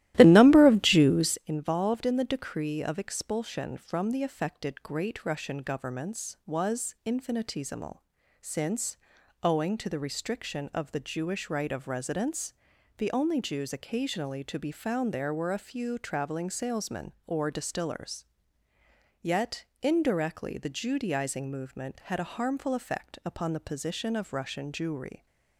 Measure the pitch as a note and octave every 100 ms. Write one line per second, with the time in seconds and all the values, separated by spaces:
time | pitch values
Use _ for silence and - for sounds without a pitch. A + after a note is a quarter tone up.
0 | _ - E3+ F3+ C4 D4+ D4 G#3+ - E3+
1 | C#3 E3+ D#3+ - - D3+ D3 E3 G3+ A#3
2 | B3 B3+ C4 C4 - E3 D3+ D3+ - D#3
3 | - - - G#3+ A3+ - C3+ B2+ - E3
4 | G#3 C4 C4+ - D#3 _ C#3+ - - D3
5 | G3+ - F3 D3+ - C#3 C3+ C3+ C3 B2+
6 | D#3+ A3 - - - D#3+ G3 A#3 - -
7 | A3 B3 - A#3 A3 - C#3 A#2 - -
8 | _ _ _ _ - - D3+ A#3 - -
9 | _ - _ _ F3 D#3 E3 A3 F#3+ D#3+
10 | C#3 - - B3 - D3 C#3+ - D3+ D3
11 | - D#3+ D#3+ F#3+ - D3+ D3 C3+ C3+ B2+
12 | C3 D3+ B3+ E4 - _ _ _ _ -
13 | G#3+ B3 D#4 D#4 - C#3+ C#3 C#3 - A#3
14 | C4+ G3 C#3 C3+ C3+ D#3 D3 - A3 A#3+
15 | B3 C3 C#3+ D#3 E3+ G3+ - B3 A#3+ A#3+
16 | - D3 C#3+ D#3+ F3+ - A#3+ A3+ F3 G#2+
17 | - - - D#3+ D3+ D3+ - - E3 -
18 | - - - _ _ _ _ _ _ _
19 | _ _ E3+ F3+ A#3+ - - _ C4+ E4+
20 | D4 F3 D#3 - - - - - A3+ C#4
21 | G#3 C#3 C#3 C3 C3+ C#3 C3 - C3 -
22 | - F3+ E3 - B3 C4+ C#4 B3+ - -
23 | - - F3 - E3 D#3 - - D#3+ -
24 | A3+ A3+ F#3+ C3+ C3+ - C#3+ D3 E3 D3
25 | - - _ _ _